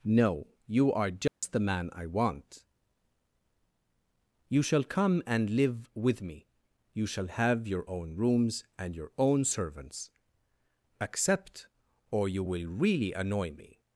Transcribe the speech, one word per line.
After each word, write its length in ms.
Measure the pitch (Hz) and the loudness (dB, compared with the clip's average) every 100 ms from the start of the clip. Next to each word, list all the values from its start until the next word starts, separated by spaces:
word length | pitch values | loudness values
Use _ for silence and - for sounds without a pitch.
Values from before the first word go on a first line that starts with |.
"No; 440 | 107 113 113 78 - _ - | 4 6 6 2 -8 _ -2
you 240 | 110 139 | 2 4
are 200 | 110 101 | 2 -2
just 400 | 92 - _ - | -2 -6 _ -4
the 80 | 117 | 0
man 300 | 101 92 87 | 0 0 -2
I 120 | 87 | -6
want. 600 | 85 92 113 71 - - _ _ _ _ _ _ _ _ _ _ _ _ _ _ _ _ _ _ _ | -4 0 0 -2 -14 -20 _ _ _ _ _ _ _ _ _ _ _ _ _ _ _ _ _ _ _
You 120 | 143 | 0
shall 220 | 143 151 | 2 0
come 380 | 135 - 196 175 | 0 0 2 2
and 240 | - 117 107 | 2 0 2
live 400 | 117 139 117 117 | 2 2 0 -10
with 280 | - 120 117 | -2 0 0
me; 260 | 92 78 _ _ _ _ _ | -6 -12 _ _ _ _ _
you 120 | 110 | -4
shall 220 | 107 - 92 | -4 -4 -6
have 400 | - 120 120 110 | 0 2 2 0
your 180 | 92 - | -4 -4
own 280 | 92 82 | -8 -6
rooms, 500 | 82 120 120 117 - - - | 0 2 4 2 -2 -12 -10
and 180 | 92 | -8
your 160 | 82 76 - | -8 -10 0
own 260 | 135 143 | 2 4
servants; 680 | 131 - 82 73 67 - - _ _ _ _ _ _ _ _ _ | 2 -2 -6 -8 -14 -14 -16 _ _ _ _ _ _ _ _ _
accept, 680 | 104 - - 190 - - - _ _ _ _ | -6 -2 0 0 -2 -20 -20 _ _ _ _
or 180 | 110 98 | 0 0
you 140 | 95 | 0
will 240 | 92 90 85 | -2 -2 -4
really 460 | 92 202 180 98 | 0 2 2 0
annoy 400 | 95 95 101 85 | -2 0 0 -2
me." 280 | 73 - _ _ | -6 -20 _ _